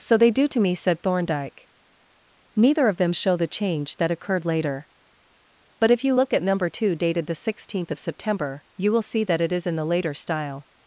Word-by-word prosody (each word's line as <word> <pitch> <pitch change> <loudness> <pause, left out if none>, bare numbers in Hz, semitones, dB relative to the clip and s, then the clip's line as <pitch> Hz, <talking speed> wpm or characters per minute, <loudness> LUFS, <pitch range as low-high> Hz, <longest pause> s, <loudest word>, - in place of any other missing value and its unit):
"So 230 - +4
they 235 +1 +7
do 275 +6 +3
to 275 -4 -1
me," 190 -4 +3
said 175 -1 0
Thorndyke. 170 -7 -2 0.9
"Neither 260 +5 +5
of 200 -5 +1
them 175 -1 +2
show 180 0 +2
the 170 - 0
change 165 -6 -3
that 165 - +1
occurred 175 +1 -2
later. 155 -4 -2 0.9
But 225 +1 +5
if 240 +1 +4
you 270 -1 +3
look 260 0 +2
at - - +3
number 195 -1 +1
two, 205 0 0
dated 165 0 -1
the 165 - -3
sixteenth 195 -1 -4
of 155 - -4
September, 150 -10 -4
you 205 +3 +1
will 230 0 +3
see 220 +1 -1
that 170 -4 0
it 165 - 0
is 180 0 -2
in 175 - -1
the 160 -1 -3
later 170 -1 -1
style. 145 -3 -5
180 Hz, 210 wpm, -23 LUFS, 165-215 Hz, 0.9 s, they